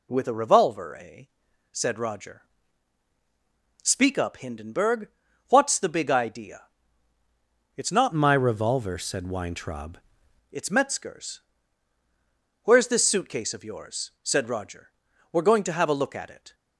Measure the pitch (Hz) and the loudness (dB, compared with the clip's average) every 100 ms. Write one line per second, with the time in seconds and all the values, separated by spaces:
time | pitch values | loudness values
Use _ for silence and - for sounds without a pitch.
0 | _ 127 127 113 110 208 175 101 82 67 | _ -4 -2 -6 4 4 4 -2 -14 -14
1 | 85 78 135 _ _ _ _ - 127 110 | -18 -20 -20 _ _ _ _ -6 -4 -4
2 | 117 104 - - _ _ _ _ _ _ | -6 -8 -16 -20 _ _ _ _ _ _
3 | _ _ _ _ _ _ _ _ - - | _ _ _ _ _ _ _ _ -4 2
4 | 269 - 110 - 131 113 107 117 214 233 | 2 2 -4 -6 -12 -12 -8 -2 -2 -2
5 | 208 _ _ _ _ 262 269 - 185 165 | -8 _ _ _ _ 6 6 -2 -2 -2
6 | 139 131 117 117 98 98 _ _ _ _ | 2 0 0 -8 -16 -18 _ _ _ _
7 | _ _ _ _ _ _ _ - - 196 | _ _ _ _ _ _ _ -10 -2 0
8 | 262 160 147 139 127 104 110 135 101 90 | 2 4 4 6 4 2 0 0 -2 -6
9 | - 98 92 92 87 85 - 76 76 82 | -6 -8 -6 -4 -4 -6 -8 -10 -12 -14
10 | _ _ _ _ _ - - 214 269 - | _ _ _ _ _ -12 -2 -2 -2 -6
11 | 104 - - - _ _ _ _ _ _ | -10 -14 -16 -16 _ _ _ _ _ _
12 | _ _ _ _ _ _ - 247 - - | _ _ _ _ _ _ 6 6 6 2
13 | - 196 - 127 104 107 107 87 76 - | 2 0 -2 -8 -8 -10 -12 -14 -12 -12
14 | - _ - 147 117 113 98 82 _ _ | -12 _ -2 0 0 -6 -8 -20 _ _
15 | _ _ _ 170 170 220 185 160 165 143 | _ _ _ 0 4 2 0 -2 0 0
16 | 135 101 87 127 - _ _ | -2 -4 -14 -18 -20 _ _